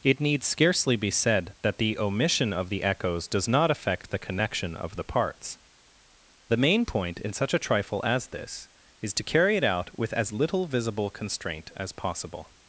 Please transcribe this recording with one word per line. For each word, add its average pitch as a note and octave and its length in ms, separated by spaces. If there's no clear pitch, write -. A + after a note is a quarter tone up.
It C3+ 160
need D3 240
scarcely D3+ 520
be G2+ 160
said F#2+ 500
that G#2 160
the A2 200
omission G#2+ 560
of F#2 160
the F#2+ 140
echoes F#2 440
does G2 200
not C#3+ 220
affect - 400
the G2+ 100
connection F#2+ 560
of - 200
the E2+ 80
parts. - 560
The A#2 80
main F3+ 280
point F2+ 340
in G#2+ 140
such - 200
a E3+ 60
trifle G#2 440
as B2 240
this - 400
is G#2 140
to - 80
carry F#3+ 340
it E3+ 60
out F2+ 340
with A2+ 160
as G#2+ 180
little D#3+ 340
visible A2 440
constraint F2 680
as F#2+ 160
possible. E2 580